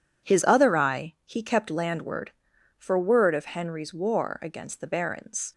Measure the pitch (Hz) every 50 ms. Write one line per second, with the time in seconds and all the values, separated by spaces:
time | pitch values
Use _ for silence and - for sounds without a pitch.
0 | _ _ _ _ _ - 196 175 - - 214 247 285 247 170 156 143 135 131 131
1 | 151 165 _ _ _ _ - 233 220 - 240 220 220 - 156 165 170 170 170 160
2 | - - - - - - _ _ _ _ _ _ _ _ _ _ - - 190 180
3 | 180 185 240 240 214 175 156 147 - - - 170 175 170 165 160 156 - - 160
4 | 180 220 226 180 143 - - - - 165 - 117 - - - _ - 160 - 170
5 | 175 160 - - - - - - - - _